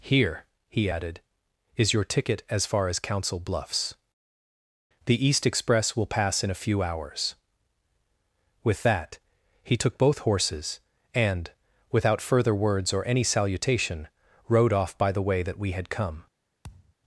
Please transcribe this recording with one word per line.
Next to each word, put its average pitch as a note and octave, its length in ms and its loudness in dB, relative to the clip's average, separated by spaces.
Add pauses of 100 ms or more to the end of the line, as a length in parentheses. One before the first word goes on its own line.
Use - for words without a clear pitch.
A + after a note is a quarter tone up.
'Here,' A#2 440 0 (220)
he G#2 220 -2
added, E2+ 340 -6 (560)
'is G#2+ 160 2
your G#2 120 2
ticket - 440 -2
as G#2 180 -2
far G2 220 0
as F2+ 120 -4
Council G2 400 -4
Bluffs. - 540 -6 (1120)
The A#2+ 200 4
East C#3 180 2
express A#2 520 2
will G#2+ 100 0
pass G2+ 380 0
in G2 60 -2
a - 140 -6
few G2+ 180 0
hours.' D#2+ 520 -6 (1300)
With - 220 0
that, G2 360 0 (460)
he A#2+ 140 0
took - 220 -2
both C#3+ 220 4
horses, F#2 600 -2 (340)
and, F#2+ 380 0 (400)
without A2 300 2
further A#2+ 340 2
words G2 380 0
or G2 120 -2
any B2 180 0
salutation, G2+ 840 -2 (400)
rode A2+ 260 4
off G2 240 0
by G2 140 2
the G2 160 -2
way F#2+ 160 0
that F2+ 160 -6
we G2+ 140 -4
had F2+ 160 -8
come. D#2+ 320 -6 (840)